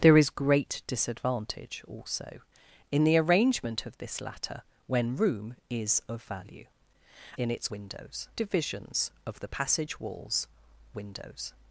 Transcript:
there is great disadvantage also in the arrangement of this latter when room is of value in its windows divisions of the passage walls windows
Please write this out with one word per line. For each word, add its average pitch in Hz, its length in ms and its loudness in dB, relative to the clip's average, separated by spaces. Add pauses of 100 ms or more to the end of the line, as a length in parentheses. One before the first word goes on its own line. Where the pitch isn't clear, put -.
there 156 160 12
is 151 140 8
great 143 560 2
disadvantage - 1000 -4
also - 520 -10 (520)
in 147 120 4
the 156 140 6
arrangement 196 680 2
of - 140 -10
this - 200 -10
latter - 440 -10 (240)
when 123 280 2
room 123 380 0 (160)
is 113 400 -2
of 117 140 -8
value - 420 -10 (720)
in 120 140 0
its - 180 -4
windows - 680 -10
divisions - 760 -4 (140)
of 113 140 -8
the 127 80 -8
passage - 500 -2
walls - 480 -6 (460)
windows - 600 -10 (180)